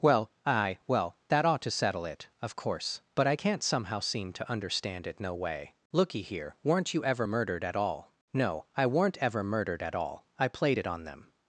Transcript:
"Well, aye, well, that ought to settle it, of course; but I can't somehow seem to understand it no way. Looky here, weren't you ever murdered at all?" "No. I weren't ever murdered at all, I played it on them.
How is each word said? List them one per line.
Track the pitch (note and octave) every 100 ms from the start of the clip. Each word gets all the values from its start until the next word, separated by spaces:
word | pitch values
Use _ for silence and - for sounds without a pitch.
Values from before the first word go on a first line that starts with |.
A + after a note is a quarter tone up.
"Well, | D3+ A#2+ A2 _ -
aye, | A#2 G2+ F#2 -
well, | B2 F2 - _
that | D3
ought | D#3+ D3+
to | B2+
settle | - G#2+ F#2
it, | E2+ D2 - _
of | A2+
course; | - - E2 - - _
but | - C#3
I |
can't | D3 G3+ G#3
somehow | - C3+ F#2+ G#2+
seem | - A2+ F#2
to | - -
understand | A2+ F#2+ - G#2 F2+
it | F2 -
no | F#2+
way. | F2 F2 D2+ C#2+ _ _
Looky | D#3 F#3 A2
here, | F2+ F2+ D2 -
weren't | C#3 F3+ F3
you | E3
ever | C3 B2
murdered | G#2+ A#2 G2+ F2
at | F2+
all?" | G2+ G2+ D2+ - _ _
"No. | C3 A2+ D#2 - -
I |
weren't | B2+ C#3+ G3 -
ever | B2+ G#2+
murdered | G2+ A2 F#2 E2
at | E2
all, | F2+ D2 D2+ _ -
I | C3+
played | - D3+ A#2+
it | F#2+
on | E2+
them. | D#2 C#2 - _